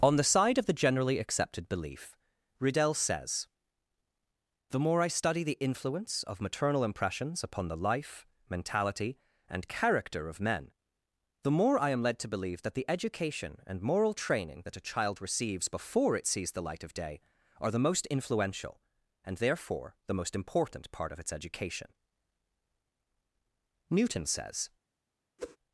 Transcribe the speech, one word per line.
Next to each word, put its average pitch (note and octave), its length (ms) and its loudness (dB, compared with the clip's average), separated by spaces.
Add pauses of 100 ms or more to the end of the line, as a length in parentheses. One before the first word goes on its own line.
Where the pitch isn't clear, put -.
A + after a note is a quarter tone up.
On C#3+ 120 8
the C#3+ 80 4
side G#3 340 6
of G#3+ 80 2
the F#3 80 2
generally C3 460 4
accepted - 500 -2
belief, D#2 480 -6 (420)
Riddell D3+ 360 2
says: - 520 -2 (1200)
"The C3 80 0
more D#3+ 200 4
I F3 80 4
study E3+ 360 0
the D3+ 160 -2
influence C3+ 640 -2
of - 180 -6
maternal C#3 420 2
impressions A#2 600 -2
upon - 240 -4
the D#2+ 100 -4
life, A2 480 -2 (240)
mentality G2+ 680 -2 (280)
and F2+ 220 -6
character G#2 600 0
of E2 100 -12
men, G2 320 -2 (720)
the C#3 80 2
more G#3+ 280 6
I C#3+ 120 4
am B2+ 120 2
led A#2 180 2
to A#2+ 100 -8
believe F#2+ 320 -4
that G#2+ 140 -4
the C3 120 -2
education D#3 800 -4
and F#2 160 -6
moral G3+ 320 4
training E2+ 500 -2
that E2+ 120 -10
a - 120 -12
child G#2 320 -2
receives G2 480 -2
before G#3+ 480 0
it - 120 -2
sees F#2 240 -2
the F#2 100 -6
light D#2+ 220 -8
of E2 100 -14
day D2+ 260 -8 (400)
are A2 120 0
the A#2+ 140 2
most F3+ 200 2
influential, A2 720 -2 (440)
and, F#2 140 -6
therefore, A2+ 580 -2 (100)
the G2 120 0
most F2 180 -4
important - 560 -2
part D#2+ 200 -4
of D#2 60 -10
its E2 140 -8
education." E2 600 -8 (2000)
Newton F3+ 380 2
says - 420 -6 (1040)